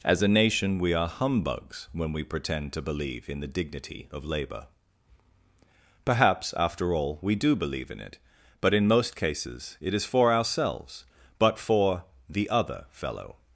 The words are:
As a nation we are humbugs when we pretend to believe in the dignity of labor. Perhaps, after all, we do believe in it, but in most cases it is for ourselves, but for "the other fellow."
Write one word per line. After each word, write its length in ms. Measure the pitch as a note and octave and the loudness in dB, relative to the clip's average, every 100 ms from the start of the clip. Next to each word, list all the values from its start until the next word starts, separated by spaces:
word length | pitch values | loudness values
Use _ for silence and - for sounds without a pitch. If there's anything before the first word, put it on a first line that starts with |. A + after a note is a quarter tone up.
As 200 | - F2+ | 2 4
a 40 | G2+ | 6
nation 520 | G#2+ A2 - G2 F#2+ | 6 4 2 0 2
we 140 | F2 | 2
are 140 | E2 E2+ | 2 -2
humbugs 800 | - C3+ B2+ C#2+ A#1 - - - | -2 0 0 0 -6 -8 -18 -10
when 180 | E2 D#2+ | -4 -4
we 120 | D#2 | -4
pretend 500 | D2+ D#2+ - D#2 D2 | -4 -6 -4 -4 -4
to 80 | D#2+ | -6
believe 480 | C#2+ D2 C#2+ B1 - | -6 -4 -6 -6 -8
in 100 | C#2+ | -8
the 80 | C#2+ | -6
dignity 600 | F2+ D#2 C#2+ - - - | -6 -6 -8 -12 -16 -12
of 140 | C#2+ | -12
labor. 400 | D2 D#2 C2+ A1 - _ _ _ _ _ _ _ _ _ _ _ _ _ | -6 -4 -4 -10 -14 _ _ _ _ _ _ _ _ _ _ _ _ _
Perhaps, 480 | - A#2+ A#2 F#2 - - | -2 4 4 4 -4 -2
after 360 | E2+ - F2 | -2 0 -2
all, 260 | E2 C#2+ D#2 | 0 -2 -4
we 140 | F#2 | -2
do 200 | G#2+ D3 | 0 0
believe 360 | B2 D2+ C2+ B1 | 0 -2 -6 -8
in 80 | A1 | -12
it, 180 | G#1 - _ _ _ _ | -14 -18 _ _ _ _
but 120 | F#2+ | 2
in 140 | G#2 G#2 | 4 6
most 280 | A#2 A#2 | 4 2
cases 600 | - D#2+ D2+ C2+ A#1+ - - | -2 -4 -2 -8 -12 -16 -6
it 140 | F2 | -4
is 100 | G2+ | -2
for 300 | - B2+ A#2+ | 0 4 4
ourselves, 720 | A#2 A2+ - B2+ A#1+ - - - _ - _ | 4 0 -2 -2 -4 -12 -18 -20 _ -20 _
but 220 | A2 A2 | 2 4
for 460 | - G#2+ G2 F2+ - _ - | 0 4 4 0 -8 _ -6
"the 220 | G2+ G2+ | -4 0
other 360 | A#2 E2+ B1+ - | 0 0 -8 -14
fellow." 460 | - C#2 G1+ G1+ - _ | -8 -8 -8 -12 -18 _